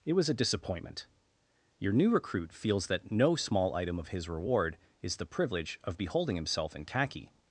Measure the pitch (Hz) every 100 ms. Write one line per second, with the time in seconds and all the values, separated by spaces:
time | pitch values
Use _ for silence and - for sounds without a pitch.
0 | - 180 156 123 117 - - 87 - -
1 | - _ _ _ _ _ _ _ 98 110
2 | 208 214 - 98 82 - 110 101 - 92
3 | - 107 143 165 - 101 92 87 87 87
4 | 87 92 85 82 98 120 82 78 _ _
5 | 90 - 87 - 156 90 78 - - 87
6 | 92 165 165 87 78 - 78 76 73 127
7 | 139 - - _ _